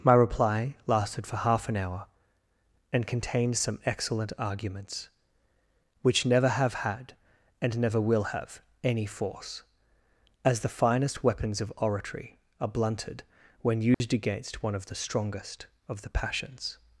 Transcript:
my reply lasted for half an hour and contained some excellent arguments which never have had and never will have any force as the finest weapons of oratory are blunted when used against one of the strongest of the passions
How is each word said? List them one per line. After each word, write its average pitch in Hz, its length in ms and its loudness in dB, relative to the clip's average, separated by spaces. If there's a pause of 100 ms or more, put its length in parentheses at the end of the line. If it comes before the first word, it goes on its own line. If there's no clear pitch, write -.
my 127 120 10
reply 117 580 4 (140)
lasted 110 400 0
for 117 100 -6
half 113 320 2
an 110 80 0
hour 92 300 -4 (840)
and 120 140 2
contained 120 520 0
some 107 280 -2
excellent 110 500 -2
arguments 101 760 -8 (920)
which - 240 4
never 123 240 6
have 123 240 2
had 123 400 -6 (480)
and 123 160 0
never 117 240 2
will 107 220 2 (120)
have - 260 -8 (220)
any 113 220 0
force - 560 -8 (840)
as 123 180 2
the - 140 -4
finest 123 480 2
weapons 110 380 0
of 104 160 -4
oratory - 640 -4 (200)
are 107 140 -4
blunted 110 480 -2 (400)
when 113 220 2
used 120 280 4
against 107 520 -2
one 107 100 -2
of 98 140 -6
the - 80 -10
strongest - 720 -4 (200)
of 104 140 -8
the - 80 -12
passions - 680 -6 (220)